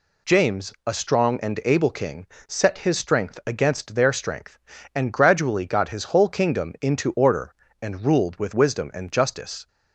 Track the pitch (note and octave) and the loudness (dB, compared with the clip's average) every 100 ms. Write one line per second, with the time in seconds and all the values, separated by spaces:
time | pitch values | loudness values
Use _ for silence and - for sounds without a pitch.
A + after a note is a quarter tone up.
0 | _ _ - F3+ D3 G2 F#2+ _ - - | _ _ 2 2 2 -2 -8 _ -8 -6
1 | - B2 A#2 A#2+ G#2+ G#2 A#2 D#3+ D3+ - | 0 2 2 0 -4 -4 0 2 2 -2
2 | F2+ D2 F#2 - - - F#3+ - F#3 E3 | -8 -8 -16 -20 -12 0 0 0 -2 -2
3 | - C3+ F#2+ - - A#2 C#3+ - - A2 | 0 0 0 -8 -8 0 0 0 -6 2
4 | C3 C#3 - D#2 - _ _ - - C3+ | 2 2 -6 -8 -14 _ _ -20 -10 -4
5 | B2+ G2+ D3 F3+ C#3+ G#2 F#2+ G#2+ F#2+ G#2+ | -4 4 4 6 0 -2 0 -2 -2 -6
6 | - F3 G3+ - F#3 G#2+ E2+ - C3+ C#3+ | 0 2 2 2 0 0 -4 -4 -2 0
7 | B2 - C3 E2+ B1 _ _ _ G#2+ F#2 | -2 2 2 2 -6 _ _ _ -10 -4
8 | A#2+ D3+ F2+ - G2+ G#2+ C#3+ A2+ D2 F2 | 2 2 2 -2 -4 2 2 2 -6 -8
9 | F#2 - C3 - - - - _ _ | -4 0 0 -2 -14 -16 -18 _ _